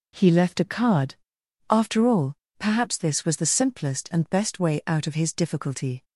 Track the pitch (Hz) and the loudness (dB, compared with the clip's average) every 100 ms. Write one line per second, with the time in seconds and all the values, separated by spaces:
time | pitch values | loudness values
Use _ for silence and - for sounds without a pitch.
0 | _ - 185 170 180 - - - 240 170 | _ 2 4 6 2 -2 -4 0 2 2
1 | 135 - _ _ _ _ _ 220 220 220 | 0 -8 _ _ _ _ _ 0 2 2
2 | 240 214 135 - _ _ 208 220 240 - | 4 2 0 -6 _ _ -2 0 -2 -2
3 | 165 143 170 156 160 - 262 - 143 135 | -2 -2 -2 -2 0 0 0 -2 -6 -6
4 | - 165 156 190 214 - 175 147 - 160 | -4 -4 0 -2 -2 -2 -2 -2 -2 -2
5 | 151 151 160 - 165 151 143 127 135 127 | -2 -2 -4 -2 -4 -2 -6 -6 -6 -6
6 | _ | _